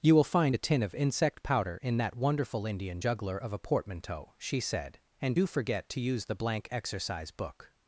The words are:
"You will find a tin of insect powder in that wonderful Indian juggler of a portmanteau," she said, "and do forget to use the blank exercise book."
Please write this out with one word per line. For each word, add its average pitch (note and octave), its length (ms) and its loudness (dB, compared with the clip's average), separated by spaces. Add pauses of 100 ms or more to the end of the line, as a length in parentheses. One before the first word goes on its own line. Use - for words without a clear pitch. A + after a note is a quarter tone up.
"You D#3 120 10
will D3+ 80 10
find C#3+ 320 4
a A#2 40 2
tin C#3+ 240 2
of G2+ 140 -2
insect C#3+ 480 0
powder F#2+ 380 0
in B2 160 0
that A#2 180 0
wonderful C3 500 0
Indian F#2 360 -4
juggler G2 400 -2
of G#2+ 140 -6
a G#2 60 -6
portmanteau," F2+ 800 -4
she - 240 -4
said, D2 380 -6 (220)
"and C3 140 0
do F3 140 2
forget A2+ 440 -4
to - 100 -6
use B2 240 -2
the - 100 -6
blank A2 380 -4
exercise - 580 -6
book." - 420 -10 (160)